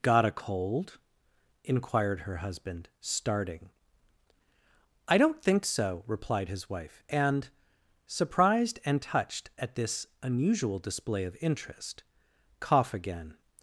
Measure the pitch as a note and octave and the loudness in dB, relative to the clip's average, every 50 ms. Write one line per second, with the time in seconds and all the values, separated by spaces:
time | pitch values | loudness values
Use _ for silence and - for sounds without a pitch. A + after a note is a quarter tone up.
0 | - B2+ A#2 A#2 A2+ G#2+ - - - - G2 F#2 F#2 G2 A2 D3+ F#3+ - - - | 4 6 6 6 6 4 0 -4 -6 -4 -4 -2 -2 -2 -2 -4 -4 -6 -14 -20
1 | _ _ _ _ _ _ _ _ _ _ _ _ _ - C3 B2 - - - A2+ | _ _ _ _ _ _ _ _ _ _ _ _ _ -2 -2 -2 -2 0 0 2
2 | G#2 G2+ G2+ F#2 - G2+ F#2 E2 G2+ G2+ F2+ - _ F#2 F2 E2+ F2 - _ _ | 2 2 -2 -4 -6 -8 -8 -6 -6 -6 -8 -8 _ -10 -10 -10 -12 -16 _ _
3 | - - - - - B2 G#2 G#2 G2 F2 E2 D#2+ F#2+ F#2 _ _ _ _ _ _ | -8 -6 -6 -4 -2 -2 0 0 -2 -4 -6 -12 -14 -20 _ _ _ _ _ _
4 | _ _ _ _ _ _ _ _ _ _ _ _ _ _ _ _ _ _ _ _ | _ _ _ _ _ _ _ _ _ _ _ _ _ _ _ _ _ _ _ _
5 | _ - E3+ G3+ C#4+ D#4+ D#4 - - G3 F#3+ G3+ - - - - G#2+ F#2+ F2+ E2+ | _ 2 6 6 6 4 4 2 2 2 2 2 2 -2 -2 0 0 -2 -2 -6
6 | G2 A#2+ A2 - - - A#2 G2+ G2 F2 G2 F#2+ - - G2 F2 D#2+ D2+ - - | -4 -6 -6 -6 -2 -2 -2 -2 -2 -4 -6 -10 -8 -8 -10 -10 -10 -12 -18 -20
7 | _ - D3 D3 C#3+ C#3 C#3 C#3 C3 - _ _ _ _ _ _ _ _ _ _ | _ -2 0 2 2 2 2 0 -4 -6 _ _ _ _ _ _ _ _ _ _
8 | _ - - - F3+ - - - F3+ G3 G#3+ A#3 A#3+ A3+ - - - D3 C#3+ C#3+ | _ -12 -2 -2 -2 0 4 4 6 6 6 4 2 0 -4 -4 0 0 0 0
9 | - - - C3+ G2+ - - - - - _ - - - - - A#2 A2 - - | 0 0 0 0 0 0 -8 -12 -12 -14 _ -8 -8 -6 -2 -4 -2 -2 -4 -8
10 | - _ _ _ - C3 B2 A#2+ C#3+ G3 A#3 G3 C3+ G#2+ F#2+ F#2+ - G#2 - - | -8 _ _ _ -4 -2 0 2 2 2 2 2 0 -2 -2 -2 -4 -6 -8 -6
11 | _ B2+ G#2+ G2 F#2 F#2 F#2 - D#3+ D#3+ D3+ - - - - - - - - - | _ -2 -2 0 -2 -2 -4 -2 -2 0 0 -2 -4 -14 -14 -14 -12 -14 -14 -14
12 | _ _ _ _ _ _ _ _ _ _ _ _ - - D3+ C3+ A#2+ - - G2 | _ _ _ _ _ _ _ _ _ _ _ _ 0 4 4 4 4 2 -4 -6
13 | F2 G2 F2 E2+ D#2+ D#2 - _ _ _ _ - | -6 -6 -8 -8 -10 -14 -16 _ _ _ _ -20